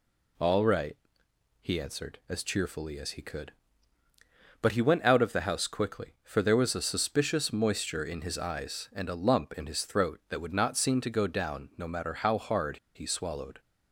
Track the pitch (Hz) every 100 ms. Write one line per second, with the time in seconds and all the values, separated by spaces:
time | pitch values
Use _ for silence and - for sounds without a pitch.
0 | _ _ _ _ 85 95 110 90 76 -
1 | _ _ _ _ _ _ - 85 71 -
2 | - - - 90 - 101 87 - 78 71
3 | 76 - - 76 73 _ _ _ _ _
4 | _ _ _ _ - _ 113 110 117 170
5 | 117 127 117 90 92 82 - - 101 -
6 | - _ - 110 101 113 123 90 - 95
7 | - 147 143 160 - 107 110 104 - -
8 | 76 85 82 78 82 76 67 - - 98
9 | 95 87 101 123 73 - 78 73 - 104
10 | 87 71 _ 78 82 95 120 - - 131
11 | 120 110 98 98 82 73 69 - 85 85
12 | 82 82 107 110 - 104 76 - _ -
13 | 76 - 87 73 67 - _ _ _